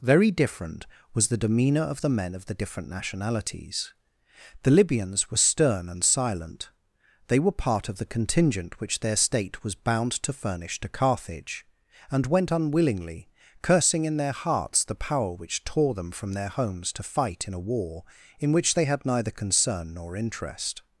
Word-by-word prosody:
Very 155 - +6
different 120 - -3 0.3
was 110 -3 +5
the 120 -1 -2
demeanour 125 +8 +3
of 145 -2 -6
the 150 - +1
men 95 -9 -1
of 95 0 -12
the - - -6
different - - -8
nationalities. 105 +3 -5 0.7
The 130 - +5
Libyans 115 - +4
were 110 - +6
stern 110 - +3
and 90 0 -10
silent, 95 -12 +2 0.6
they 120 - +4
were 175 +9 +4
part 110 - -2
of 105 -4 -8
the - - -6
contingent 115 - 0
which 110 - -2
their 110 -1 -1
state 95 0 +2
was 105 -4 -5
bound 115 +3 -1
to 145 -3 -1
furnish 95 -10 -6
to - - -8
Carthage, - - -2 0.4
and 135 -1 0
went 180 +4 +2
unwillingly, 150 - 0 0.3
cursing 170 -2 +5
in 155 -1 -2
their 145 -1 -1
hearts 130 - +1
the - - -7
power 130 -11 -2
which 85 -2 -5
tore 150 -4 +1
them 90 -4 -8
from 95 +2 -8
their 100 0 -5
homes 95 -5 -3
to - - -9
fight 85 - -3
in 95 - -8
a 90 - -8
war 95 -5 -5 0.4
in 145 0 +1
which 170 +2 +4
they 170 -2 +3
had 145 -1 -2
neither 120 -4 0
concern 90 -5 +1
nor 85 +1 -11
interest. 110 +1 -5
115 Hz, 175 wpm, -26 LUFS, 95-145 Hz, 0.7 s, Very